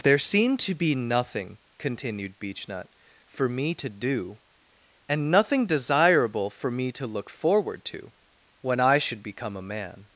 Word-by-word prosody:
"There 140 0 +7
seemed 225 - +6
to 195 - +5
be 165 -3 0
nothing," 120 -5 -3 0.2
continued 110 -8 -6
Beechnut, 100 -2 -9 0.4
"for 135 - -2
me 135 +7 -3
to - - -1
do, 105 -2 -5 0.7
and 145 +1 -1
nothing 220 - +4
desirable 145 - +3
for 105 - -6
me 130 +1 -4
to 130 - -3
look 110 -4 -8
forward 190 +5 -1
to, - - -7 0.5
when 125 -1 -1
I 130 +3 +6
should 120 -7 -1
become 105 0 -10
a 95 - -10
man. 100 0 -10
125 Hz, 155 wpm, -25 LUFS, 105-150 Hz, 0.7 s, There